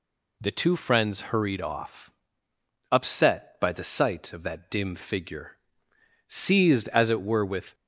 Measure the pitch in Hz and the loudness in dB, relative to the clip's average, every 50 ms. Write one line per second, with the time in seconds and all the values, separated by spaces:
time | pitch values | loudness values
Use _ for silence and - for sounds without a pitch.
0 | _ _ _ _ _ _ _ _ 104 101 - - - 170 180 - - - 123 113 | _ _ _ _ _ _ _ _ -6 -6 -4 0 0 0 0 0 0 2 2 2
1 | 110 104 98 - - - - 110 107 101 98 90 85 78 76 - - - - - | 2 2 -2 -4 -4 -2 -2 -2 0 -2 -4 -4 -6 -6 -6 -8 -10 -12 -16 -20
2 | - - _ _ _ _ _ _ _ _ _ _ _ _ _ _ _ _ 131 127 | -20 -20 _ _ _ _ _ _ _ _ _ _ _ _ _ _ _ _ 0 0
3 | - - - - 160 135 92 - - - _ _ - 90 87 92 - - - - | 2 0 2 4 4 4 4 0 -8 -20 _ _ -2 -2 -2 -2 -2 -2 0 2
4 | 147 120 92 82 - - - 85 82 90 82 80 _ _ - 104 98 95 90 - | 0 0 -2 -6 -10 -14 -14 -10 -10 -10 -10 -10 _ _ -4 -4 -4 -4 -6 -10
5 | - - 110 95 82 - 82 73 69 - - _ _ _ _ _ _ _ _ _ | -8 -6 -6 -6 -6 -8 -12 -12 -12 -16 -20 _ _ _ _ _ _ _ _ _
6 | _ _ _ _ _ _ - - - - 196 202 185 170 147 117 107 - - 117 | _ _ _ _ _ _ 2 2 4 6 6 6 6 6 4 4 2 2 2 2
7 | 117 113 113 104 92 101 113 110 104 95 98 92 - - _ _ _ | 4 4 0 -2 0 0 0 0 0 0 -4 -6 -6 -10 _ _ _